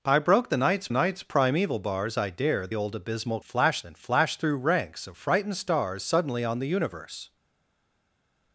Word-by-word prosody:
I 135 -1 +5
broke 190 +11 +4
the - - +1
Night's 190 +10 +1
Night's 190 +1 +1
primeval 145 +8 +2
bars, 100 +2 -3
I 100 - 0
dared 95 - -1
old 105 -1 -3
abysmal 115 0 -4
flashed, - - +1
And - - -18
flashed - - +1
through 150 -3 0
ranks 165 +7 -1
of - - -16
frightened 205 -1 0
stars 145 - -1
Suddenly 130 - 0
on 115 +1 -2
the 135 +2 -4
universe! 155 - -4
135 Hz, 160 wpm, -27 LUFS, 110-175 Hz, -, I